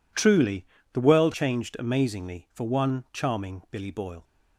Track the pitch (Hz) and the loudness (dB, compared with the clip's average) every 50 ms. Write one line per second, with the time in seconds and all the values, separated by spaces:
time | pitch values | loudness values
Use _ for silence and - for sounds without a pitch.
0 | _ _ _ - - 214 208 180 127 101 101 92 - _ _ _ _ _ _ 127 | _ _ _ 2 4 6 6 6 4 2 0 -6 -10 _ _ _ _ _ _ 2
1 | 123 143 156 160 160 160 - - 151 135 123 120 113 - - - 123 117 127 135 | 4 6 6 6 4 2 0 0 -2 0 0 -2 -4 -6 -8 -6 -4 -2 0 0
2 | 135 120 104 98 90 90 90 87 _ _ _ - 123 113 127 135 135 135 131 131 | 0 0 -2 -8 -8 -10 -10 -12 _ _ _ -8 -6 -2 -2 0 0 0 -2 -4
3 | 123 _ - - - 135 117 104 101 92 95 92 - _ - 107 98 98 90 110 | -8 _ -10 -6 -4 -2 -2 -4 -6 -8 -10 -12 -14 _ -10 -10 -10 -8 -8 -8
4 | 101 90 87 85 85 _ _ _ _ _ _ | -8 -8 -10 -14 _ _ _ _ _ _ _